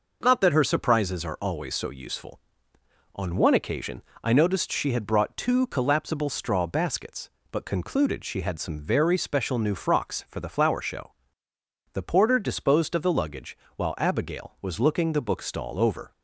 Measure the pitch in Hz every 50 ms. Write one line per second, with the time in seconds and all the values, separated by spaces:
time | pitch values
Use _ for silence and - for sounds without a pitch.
0 | _ _ _ _ - 247 254 - 196 180 143 156 139 - - - - - 117 113
1 | 104 87 95 85 80 82 76 - 101 98 87 76 76 65 - - - 67 67 67
2 | 65 - - - - - - - _ _ _ _ _ _ _ _ _ _ _ _
3 | _ _ _ - 98 90 82 98 156 190 269 - - - 85 65 - - 64 -
4 | - _ _ - - 113 117 135 160 180 185 180 - - - - - 143 120 123
5 | 107 101 110 104 104 - _ - - 247 247 254 262 - - 139 123 135 143 156
6 | - - 165 143 151 143 - - - - 107 92 87 82 - 147 175 156 - -
7 | - - _ - - - _ _ _ _ - 110 - - 101 92 85 - - 269
8 | 294 - 80 - - - - 92 85 98 85 78 - - 78 76 73 78 110 139
9 | 156 170 175 - - - - 139 - - 131 117 107 104 101 - - 170 170 -
10 | - - - - - _ - - 80 82 - - 151 156 117 - - - - -
11 | - - _ _ _ _ _ _ _ _ _ _ _ _ _ _ _ _ _ 95
12 | 92 - - 185 208 220 262 247 190 127 - - _ 139 143 165 160 - - 165
13 | 147 185 165 113 80 78 73 65 60 - - _ _ _ _ - 95 82 - -
14 | 135 180 165 127 82 71 78 67 - - _ _ - 95 82 90 120 151 - -
15 | 165 165 151 151 120 - 95 - - - - 76 62 60 58 87 113 113 90 -
16 | 57 - _ _